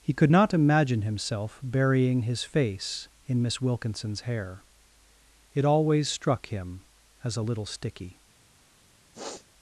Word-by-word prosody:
He 150 - -2
could 155 +3 +5
not 195 +2 +7
imagine 145 -7 +4
himself 105 0 -5
burying 130 -1 +2
his 115 -1 -3
face 115 -11 -2 0.2
in 125 -2 0
Miss 120 -1 -1
Wilkinson's 110 -5 -4
hair, 100 -6 -7 0.9
it 140 0 +1
always 150 0 +4
struck 140 -2 -1
him 95 -4 -9 0.4
as 120 -3 -4
a 115 - -3
little 110 -1 -4
sticky. 95 -4 -10
120 Hz, 125 wpm, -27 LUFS, 105-140 Hz, 0.9 s, not